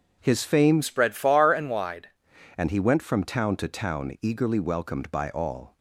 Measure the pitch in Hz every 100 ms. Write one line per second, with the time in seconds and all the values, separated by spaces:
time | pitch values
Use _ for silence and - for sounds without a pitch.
0 | _ _ - 117 - 151 147 160 139 -
1 | 117 - 139 147 151 156 147 110 90 85
2 | - _ _ - - - 82 101 98 151
3 | - 117 85 127 107 101 82 - 101 76
4 | 67 - 110 113 120 113 85 85 82 69
5 | - 73 73 - 82 64 60 _